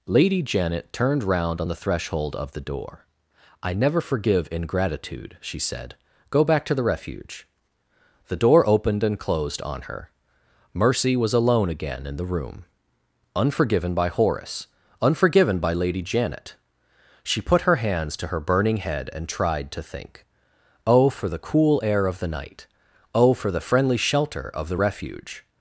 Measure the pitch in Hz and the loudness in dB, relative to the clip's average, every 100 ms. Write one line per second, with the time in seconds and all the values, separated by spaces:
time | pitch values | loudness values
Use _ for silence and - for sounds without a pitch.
0 | - 107 185 190 143 98 85 85 - - | 4 4 4 2 0 0 0 -2 -6 -2
1 | 127 143 98 90 85 82 87 82 101 85 | 0 0 0 0 0 -2 -4 -4 -2 -2
2 | - 80 76 - 69 73 71 69 - - | -2 -4 -4 -6 -8 -8 -8 -8 -10 -14
3 | _ _ _ _ _ _ 92 92 135 165 | _ _ _ _ _ _ -6 0 0 0
4 | - 123 104 95 80 82 82 92 92 76 | -2 -2 2 0 0 -6 -4 -2 -2 -4
5 | - - - - - 78 - 71 65 - | -8 -12 -12 -16 -12 -8 -8 -8 -12 -18
6 | _ _ _ 143 156 156 - 135 113 80 | _ _ _ 2 4 2 2 0 0 -2
7 | - 57 - - - _ _ _ _ _ | -6 -12 -14 -18 -20 _ _ _ _ _
8 | _ _ _ 85 117 160 107 107 113 104 | _ _ _ 2 6 6 6 2 2 0
9 | 110 104 - 80 76 - 73 69 - 53 | 0 -2 -2 -2 -2 -6 -8 -10 -10 -14
10 | - _ _ _ _ _ _ 90 117 127 | -14 _ _ _ _ _ _ 2 2 2
11 | 127 127 110 120 120 117 95 78 73 64 | 0 2 2 2 4 4 2 -2 -6 -6
12 | 67 73 90 90 64 - - _ _ _ | -8 -6 -4 -4 -6 -12 -20 _ _ _
13 | _ _ _ 87 131 - 127 101 87 87 | _ _ _ 0 0 2 2 2 0 0
14 | 87 101 107 - - - - _ _ _ | 0 2 2 0 -8 -14 -14 _ _ _
15 | 131 156 180 190 147 92 85 87 90 90 | 0 4 4 6 4 2 0 0 0 -2
16 | 87 117 113 64 - - _ _ _ _ | -2 -2 -2 -6 -14 -20 _ _ _ _
17 | _ _ - - - 175 - 151 110 87 | _ _ -6 -4 2 2 4 2 2 -2
18 | 78 - - 85 76 92 107 110 92 73 | -2 -6 -6 -4 2 2 4 0 -2 -6
19 | 71 76 82 - 90 78 71 - - 69 | -6 -8 -8 -2 0 0 -6 -10 -10 -12
20 | 60 - _ _ _ _ _ _ - 123 | -14 -20 _ _ _ _ _ _ 4 6
21 | 135 - 95 80 - 156 156 147 110 104 | 6 0 -6 -6 0 2 4 2 2 0
22 | 95 92 85 76 69 - - _ _ _ | 0 -2 -6 -6 -10 -18 -20 _ _ _
23 | _ 117 123 123 104 85 - 127 135 123 | _ 4 6 4 0 -4 0 2 2 0
24 | - 143 147 - - - 80 87 101 - | 0 0 -2 -6 -8 -8 -4 0 0 -2
25 | 69 50 - - _ _ | -10 -12 -14 -18 _ _